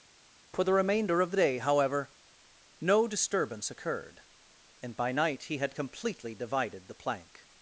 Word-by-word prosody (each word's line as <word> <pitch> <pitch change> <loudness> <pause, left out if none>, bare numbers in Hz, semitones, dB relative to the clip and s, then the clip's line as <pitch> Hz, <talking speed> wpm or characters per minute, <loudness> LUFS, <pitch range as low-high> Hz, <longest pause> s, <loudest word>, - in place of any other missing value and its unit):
For 185 - +3
the 190 +1 +5
remainder 195 -2 +2
of 180 0 +2
the - - -2
day, 130 -9 +4
however, 140 0 +2 0.7
no 205 +7 +5
disturbance 190 - 0
occurred, - - -7 0.6
and 120 -2 -10
by 120 +2 -1
night 150 +1 +1
he 150 - -1
had 140 0 -2
completely 145 - -6
divided 120 -5 -3
the - - -13
plank. - - -8
145 Hz, 150 wpm, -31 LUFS, 125-190 Hz, 0.7 s, the